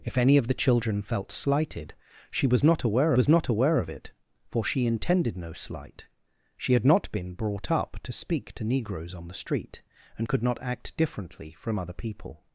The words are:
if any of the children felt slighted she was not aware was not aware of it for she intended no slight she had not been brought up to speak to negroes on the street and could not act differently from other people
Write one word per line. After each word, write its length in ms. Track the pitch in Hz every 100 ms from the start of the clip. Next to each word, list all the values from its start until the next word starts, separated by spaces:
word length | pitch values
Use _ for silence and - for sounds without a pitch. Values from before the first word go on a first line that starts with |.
if 140 | - -
any 200 | 123 143
of 100 | 120
the 60 |
children 480 | - - 120 110 101
felt 300 | - 107 -
slighted 600 | - 139 143 156 85 78 - _ - -
she 160 | - 131
was 160 | 117
not 200 | 143 165
aware 300 | 113 110 160
was 160 | 127 113
not 200 | 160 -
aware 300 | 107 139 151
of 140 | 80
it 220 | 71 - _ _ _ _
for 160 | 120
she 240 | 104 135 120
intended 500 | 113 - 185 123 90
no 160 | 82
slight 540 | 82 - 78 69 - - _ _ _ _ _
she 160 | -
had 120 | 123
not 260 | 113 185 -
been 220 | 101 90
brought 380 | 90 107 101 -
up 280 | 165 - -
to 100 | -
speak 400 | - - 160 -
to 100 | -
negroes 500 | 110 131 113 85 85
on 140 | 90 85
the 60 |
street 480 | 87 - 131 - - _ _ - -
and 120 |
could 180 | 113 131
not 200 | 123 123
act 340 | 127 123 - -
differently 560 | 160 - 90 - 78
from 260 | - - 104
other 160 | 90
people 500 | - 113 107 - - _